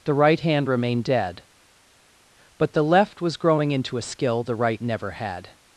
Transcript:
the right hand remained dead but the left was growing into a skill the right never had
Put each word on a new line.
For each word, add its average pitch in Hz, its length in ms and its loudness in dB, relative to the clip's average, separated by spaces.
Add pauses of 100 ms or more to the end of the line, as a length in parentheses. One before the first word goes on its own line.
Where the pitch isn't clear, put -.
the 147 120 0
right 151 240 6
hand 147 280 0
remained 120 360 0
dead 104 400 -2 (1120)
but - 160 -2
the 156 100 2
left 175 380 2
was 170 160 -4
growing 151 340 2
into 131 260 -4
a 113 100 -6
skill 120 360 -2
the 120 120 -4
right 113 260 -2
never 110 300 -4
had 92 400 -10 (260)